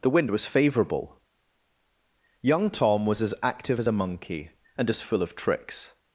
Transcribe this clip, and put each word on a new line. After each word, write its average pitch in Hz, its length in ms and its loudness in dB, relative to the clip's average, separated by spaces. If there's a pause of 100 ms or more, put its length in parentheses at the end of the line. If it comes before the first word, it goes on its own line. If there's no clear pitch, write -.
The 131 80 2
wind 143 220 2
was 104 160 0
favourable. 135 720 0 (1200)
Young 170 280 2
Tom 107 360 2
was 107 160 2
as 107 220 -2
active 123 380 -2
as 117 100 0
a 113 60 2
monkey, 90 580 -6 (260)
and 117 120 0
as 110 120 0
full 95 220 -2
of - 120 -6
tricks. - 600 -4 (180)